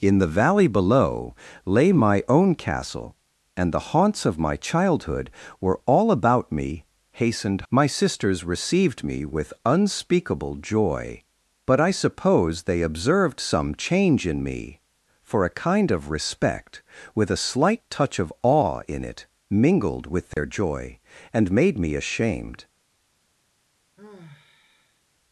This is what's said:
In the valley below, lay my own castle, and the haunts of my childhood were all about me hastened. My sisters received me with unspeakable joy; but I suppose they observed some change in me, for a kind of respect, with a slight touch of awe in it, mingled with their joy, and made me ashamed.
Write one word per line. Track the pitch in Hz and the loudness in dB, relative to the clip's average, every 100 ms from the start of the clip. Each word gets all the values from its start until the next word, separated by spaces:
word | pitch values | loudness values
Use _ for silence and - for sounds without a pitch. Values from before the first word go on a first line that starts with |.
In | 98 98 | 4 4
the | 90 | 2
valley | 82 135 202 | 2 2 4
below, | 170 101 92 131 82 58 60 - - - | 4 4 4 4 2 -2 -10 -14 -20 -12
lay | - 104 175 | 0 4 4
my | 175 107 101 - | 4 4 2 4
own | 139 196 | 4 4
castle, | 160 - 67 - - 57 _ _ _ _ | 0 -4 -6 -6 -12 -14 _ _ _ _
and | - 87 | -2 0
the | 80 - | 0 0
haunts | 151 208 208 | 2 2 2
of | 135 80 | -4 -2
my | 78 | -4
childhood | 73 - 165 190 - - 67 65 - - - | -4 -2 0 2 0 -2 -6 -6 -14 -20 -4
were | 92 - | -2 -2
all | - 151 226 | 2 2 4
about | 151 120 123 - | 2 2 2 0
me | 76 69 80 _ _ _ | -6 -4 -8 _ _ _
hastened. | - 117 110 107 98 - | -2 -2 0 -2 -4 0
My | 127 147 | 0 0
sisters | - 196 - 104 90 | 0 -2 0 -2 -2
received | 85 87 - 175 185 - | -4 -6 -2 0 0 -2
me | 73 65 | -6 -6
with | 73 78 73 - | -4 -6 -6 -4
unspeakable | 113 165 202 - - 175 - 80 71 71 | 0 2 2 -2 -2 -2 0 -4 -4 -8
joy; | 69 107 98 65 60 58 _ _ _ _ - | -2 0 0 -2 -6 -14 _ _ _ _ 0
but | 131 | 2
I | 170 | 2
suppose | 185 135 - 190 170 82 82 | 2 -2 0 2 4 2 -2
they | - 87 | -2 0
observed | 82 80 101 190 175 - | 0 -2 0 2 0 -2
some | - 87 71 | -2 0 -2
change | 71 - 180 196 123 90 | -4 -2 2 4 2 0
in | 71 | -4
me, | 69 64 57 73 _ _ _ _ | -4 -8 -12 -18 _ _ _ _
for | _ 110 87 | _ -2 0
a | - | -2
kind | 165 202 196 | -2 0 0
of | 90 71 | -2 -4
respect, | 76 - - 127 55 - - _ - - | -6 -6 -2 -2 -2 -12 -20 _ -20 -8
with | - 101 | -2 0
a | - | 0
slight | - 123 170 226 _ | -2 0 0 0 _
touch | - 139 - | -4 -2 -2
of | 82 - | -6 -2
awe | 120 151 101 62 - | 2 2 0 -4 -8
in | 71 | -8
it, | 60 - - _ _ | -8 -12 -20 _ _
mingled | 101 143 185 95 64 - | 2 4 2 0 -6 -4
with | 87 - | -6 -4
their | 76 71 | -6 -6
joy, | - 90 69 64 60 _ - - | -4 -4 -4 -10 -16 _ -20 -4
and | 110 98 | 0 2
made | 98 185 135 | 4 2 2
me | 82 | -2
ashamed. | 71 - - 117 65 57 - - _ _ _ _ _ _ _ _ _ _ _ _ _ 208 196 160 143 _ _ _ _ _ _ _ _ _ | -2 -6 -4 -2 -4 -8 -16 -20 _ _ _ _ _ _ _ _ _ _ _ _ _ -20 -20 -20 -20 _ _ _ _ _ _ _ _ _